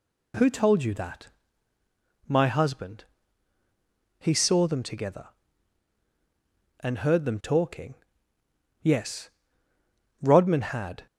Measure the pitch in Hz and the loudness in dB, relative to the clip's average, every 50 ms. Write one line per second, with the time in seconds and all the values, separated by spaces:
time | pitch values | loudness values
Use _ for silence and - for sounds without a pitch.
0 | _ _ _ _ _ _ - - 247 269 - - 220 214 214 180 131 113 104 101 | _ _ _ _ _ _ 0 2 2 2 2 2 4 4 4 4 2 -2 -2 -4
1 | 90 87 - - - - _ _ _ _ _ _ _ _ _ _ _ _ _ _ | -6 -10 -10 -16 -20 -20 _ _ _ _ _ _ _ _ _ _ _ _ _ _
2 | _ _ _ _ _ - 139 135 135 131 113 147 160 147 135 - 95 92 110 107 | _ _ _ _ _ 0 2 2 2 2 2 0 0 0 -2 -8 -12 -14 -14 -18
3 | - _ _ _ _ _ _ _ _ _ _ _ _ _ _ _ _ _ _ _ | -20 _ _ _ _ _ _ _ _ _ _ _ _ _ _ _ _ _ _ _
4 | _ _ _ _ - 170 156 - - - 185 180 175 160 160 131 120 - 113 107 | _ _ _ _ -4 -2 0 0 0 2 2 2 2 0 -2 -6 -6 -8 -8 -8
5 | 110 98 95 - - - _ _ _ _ _ _ _ _ _ _ _ _ _ _ | -8 -10 -10 -12 -18 -20 _ _ _ _ _ _ _ _ _ _ _ _ _ _
6 | _ _ _ _ _ _ _ _ _ _ _ _ _ _ _ _ - 127 123 110 | _ _ _ _ _ _ _ _ _ _ _ _ _ _ _ _ -6 -6 -4 -2
7 | - 147 160 170 151 131 110 107 - - 143 160 175 - - - - - 131 _ | 0 0 0 2 0 -4 -6 -6 -4 0 0 0 0 -2 -8 -16 -16 -16 -18 _
8 | _ _ _ _ _ _ _ _ _ _ _ _ _ _ _ _ _ 160 151 117 | _ _ _ _ _ _ _ _ _ _ _ _ _ _ _ _ _ 2 2 2
9 | 104 - - - - - _ _ _ _ _ _ _ _ _ _ _ _ _ _ | -2 -8 -12 -14 -16 -20 _ _ _ _ _ _ _ _ _ _ _ _ _ _
10 | _ _ _ _ - 135 143 175 180 190 170 143 110 - - 120 101 90 92 - | _ _ _ _ 4 6 6 6 6 4 0 0 -2 -4 -6 -8 -8 -8 -12 -14
11 | - _ _ | -18 _ _